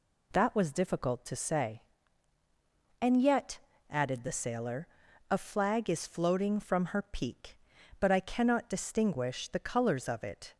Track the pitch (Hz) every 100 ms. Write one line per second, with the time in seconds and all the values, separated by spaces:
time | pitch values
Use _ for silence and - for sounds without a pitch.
0 | _ _ _ 175 233 220 170 160 185 170
1 | 135 123 - - - 156 117 110 _ _
2 | _ _ _ _ _ _ _ _ _ _
3 | 247 254 269 277 - - _ _ _ 147
4 | 143 127 123 - 120 117 120 123 165 _
5 | - - _ 190 - 214 202 226 214 165
6 | - - 170 185 202 208 - 180 175 202
7 | - - 123 - - - _ - - -
8 | 190 190 - - 240 240 - 185 - -
9 | 214 131 123 - - 185 - 247 247 135
10 | - 117 104 - -